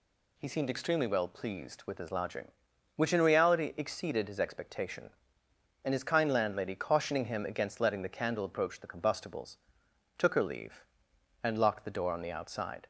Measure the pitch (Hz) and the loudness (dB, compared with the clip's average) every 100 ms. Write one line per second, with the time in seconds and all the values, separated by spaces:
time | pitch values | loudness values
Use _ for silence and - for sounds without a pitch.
0 | _ _ _ _ 139 160 135 127 - 170 | _ _ _ _ -4 -2 -2 -2 0 0
1 | 120 95 90 - 120 92 65 - - 95 | 2 0 0 -4 -6 -6 -10 -12 -10 -8
2 | 85 92 90 - - _ _ _ _ - | -4 -2 -2 -6 -12 _ _ _ _ -2
3 | 156 175 160 156 170 170 151 - 143 - | 2 4 6 6 6 4 0 -4 -8 -4
4 | 175 117 104 101 80 80 - - 92 - | 0 0 0 0 -2 -2 -10 -6 -6 -6
5 | 57 _ _ _ _ _ _ _ 135 135 | -14 _ _ _ _ _ _ _ -2 -2
6 | - 156 156 127 107 98 92 92 - 151 | 4 4 6 4 2 0 -4 -4 2 2
7 | - 143 117 110 92 107 101 - 113 98 | 4 -2 0 -2 -2 -2 -2 2 0 2
8 | 92 - 117 110 95 110 95 - - 87 | -6 -4 -2 -2 -4 -2 -2 -2 -14 0
9 | 107 104 98 85 60 - _ _ _ _ | 0 0 -6 -10 -10 -16 _ _ _ _
10 | _ - 175 143 92 62 55 - _ _ | _ 0 2 2 0 -4 -10 -16 _ _
11 | _ _ _ _ 117 110 110 104 - 98 | _ _ _ _ -2 4 2 2 -8 -2
12 | 90 85 85 85 87 - 95 - | -2 -2 -4 -6 -8 -6 -6 -6